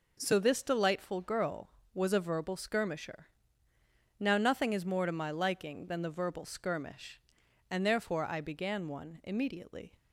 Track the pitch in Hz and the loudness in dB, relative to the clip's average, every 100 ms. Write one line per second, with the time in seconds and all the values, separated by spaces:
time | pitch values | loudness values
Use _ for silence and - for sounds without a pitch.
0 | _ _ - 208 214 269 - 247 196 196 | _ _ 2 4 6 2 0 4 4 2
1 | - 185 180 226 165 - - - _ 185 | -2 -6 -2 0 0 -2 -12 -20 _ 0
2 | 185 202 170 160 160 185 - 214 208 147 | 4 4 2 -2 -2 -6 -2 0 0 -4
3 | - - - _ _ _ _ _ _ _ | -8 -14 -18 _ _ _ _ _ _ _
4 | _ _ 202 202 226 269 247 202 180 185 | _ _ 4 6 4 4 2 0 0 0
5 | 180 165 156 156 190 180 151 143 180 170 | 0 0 -2 0 0 0 -6 -10 -6 -4
6 | 170 156 180 165 - - 185 170 135 - | -2 -2 -4 -4 -10 -6 -2 -2 -4 -12
7 | - - _ _ _ _ _ 185 196 226 | -18 -18 _ _ _ _ _ 0 4 2
8 | - 165 156 165 156 151 185 208 160 139 | 2 -2 0 -4 -4 -4 -4 -2 -4 -6
9 | 151 165 - 208 269 170 - - - _ | -10 -12 -4 -2 -2 -4 -12 -12 -14 _
10 | _ | _